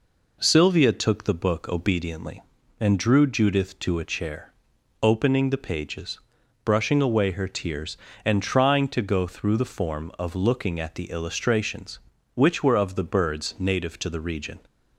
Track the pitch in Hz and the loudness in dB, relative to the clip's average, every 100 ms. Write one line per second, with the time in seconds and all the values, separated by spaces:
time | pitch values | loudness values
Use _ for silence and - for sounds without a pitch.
0 | _ _ _ _ - 156 185 175 131 98 | _ _ _ _ 4 6 6 6 4 4
1 | - 104 - 87 95 82 - 85 98 90 | 0 0 -2 0 -2 -2 -4 -2 0 0
2 | 82 80 82 - _ _ _ _ 107 98 | -2 -8 -10 -14 _ _ _ _ 0 2
3 | 110 139 143 113 104 98 92 - - 85 | 4 4 4 2 2 2 -2 -6 -4 -4
4 | 78 - 80 73 - _ _ _ _ _ | -4 -8 -8 -10 -16 _ _ _ _ _
5 | 110 113 135 135 135 131 - 80 73 - | 2 2 2 2 0 -2 -4 -6 -6 -10
6 | 87 - _ _ _ _ - 107 - 147 | -12 -16 _ _ _ _ 0 0 2 2
7 | 135 113 98 90 95 - 85 73 78 - | 2 2 0 -2 -6 -6 -6 -6 -8 -14
8 | - - - 104 - 131 131 143 135 - | -20 -6 0 0 2 2 2 2 0 -4
9 | 101 95 90 - 104 110 127 - 85 76 | -2 -2 -2 -2 0 0 -2 -4 -4 -4
10 | 80 - 87 92 101 123 95 85 80 - | -8 -6 -6 0 0 0 -4 -4 -6 -8
11 | 87 85 82 - - 110 107 - - - | -8 -6 -6 -4 0 0 -2 -10 -16 -20
12 | - _ _ - 151 170 139 113 95 95 | -20 _ _ 2 2 4 2 2 2 -2
13 | 85 98 82 76 - - 95 95 85 - | -2 0 0 -4 -8 -4 -2 -2 -4 -8
14 | 90 80 82 80 - - _ _ _ | -8 -6 -6 -8 -10 -16 _ _ _